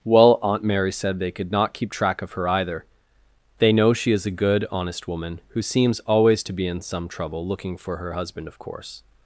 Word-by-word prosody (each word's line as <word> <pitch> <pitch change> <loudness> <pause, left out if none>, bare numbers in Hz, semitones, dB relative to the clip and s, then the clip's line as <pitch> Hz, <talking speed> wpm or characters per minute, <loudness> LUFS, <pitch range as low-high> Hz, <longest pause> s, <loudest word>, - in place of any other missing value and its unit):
"Well, 115 +1 +8
Aunt 105 +1 -1
Mary 100 -3 +1
said 95 -1 -3
they 90 -1 -3
could 95 -1 -8
not 100 0 +1
keep - - -6
track - - -1
of - - -10
her 90 -2 -4
either. 90 -3 -1 0.7
They 110 - +7
know 110 +1 +5
she 115 0 0
is 105 -3 0
a 105 - -2
good 100 +3 +1
honest 90 -2 -6
woman, 85 -1 -7
who 115 - -3
seems 120 +1 +1
always 110 0 +4
to 95 - -8
be 95 0 -3
in 90 0 -5
some 90 -3 -7
trouble 80 0 -7
looking 95 -2 -6
for 90 -2 -8
her 90 -1 -8
husband, 90 0 -8
of - - -15
course. - - -13
95 Hz, 220 wpm, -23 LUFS, 90-110 Hz, 0.7 s, Well